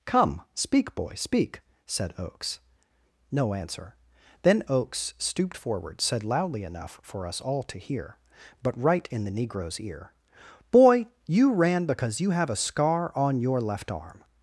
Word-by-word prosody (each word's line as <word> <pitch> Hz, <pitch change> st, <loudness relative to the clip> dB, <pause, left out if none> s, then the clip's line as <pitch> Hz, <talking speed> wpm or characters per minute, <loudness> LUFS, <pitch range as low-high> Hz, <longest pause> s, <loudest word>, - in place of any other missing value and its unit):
"Come! -, -, +3 dB
Speak, 275 Hz, -2 st, +1 dB
boy, -, -, -6 dB
speak!" -, -, -1 dB, 0.2 s
said -, -, -3 dB
Oakes. -, -, -6 dB, 0.7 s
No 135 Hz, -6 st, 0 dB
answer. 100 Hz, -, -9 dB, 0.5 s
Then 195 Hz, +5 st, +6 dB
Oakes 130 Hz, -, -1 dB
stooped 175 Hz, -, -2 dB
forward -, -, -7 dB
said 120 Hz, -3 st, +1 dB
loudly 120 Hz, -, -2 dB
enough 85 Hz, -3 st, -12 dB
for 95 Hz, -3 st, -9 dB
us 85 Hz, -, -6 dB
all 135 Hz, 0 st, -3 dB
to 95 Hz, -, -12 dB
hear, 100 Hz, -, -8 dB, 0.5 s
but 125 Hz, -2 st, -2 dB
right 170 Hz, +5 st, +3 dB
in 110 Hz, -4 st, -4 dB
the 100 Hz, -, -5 dB
negro's 100 Hz, -6 st, -5 dB
ear: -, -, -12 dB, 0.6 s
"Boy, 245 Hz, -1 st, +9 dB, 0.2 s
you 245 Hz, -, +5 dB
ran 175 Hz, -1 st, +3 dB
because 125 Hz, -4 st, -2 dB
you 195 Hz, +2 st, +1 dB
have 170 Hz, -2 st, +1 dB
a -, -, -3 dB
scar 165 Hz, +3 st, +1 dB
on 135 Hz, -2 st, +1 dB
your 130 Hz, 0 st, +1 dB
left 105 Hz, -3 st, -5 dB
arm!" -, -, -11 dB
130 Hz, 160 wpm, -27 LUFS, 105-175 Hz, 0.7 s, Boy